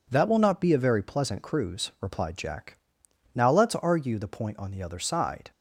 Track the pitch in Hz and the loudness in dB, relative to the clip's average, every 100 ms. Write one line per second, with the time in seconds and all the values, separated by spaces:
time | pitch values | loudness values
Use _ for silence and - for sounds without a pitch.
0 | _ 131 202 220 214 180 175 143 127 110 | _ 0 4 4 4 4 2 4 4 2
1 | - 143 139 - - 156 92 90 - _ | 0 -4 -4 -6 -4 -4 -4 -6 -10 _
2 | 98 - 82 87 78 78 - _ _ _ | -8 -4 -4 -4 -8 -8 -12 _ _ _
3 | _ _ _ - 123 165 226 - 170 170 | _ _ _ 2 4 6 4 0 0 0
4 | 131 107 101 - 107 104 98 95 87 90 | 0 -4 -6 -6 -6 -6 -8 -8 -8 -6
5 | - 170 69 - - _ | -4 -2 -2 -6 -16 _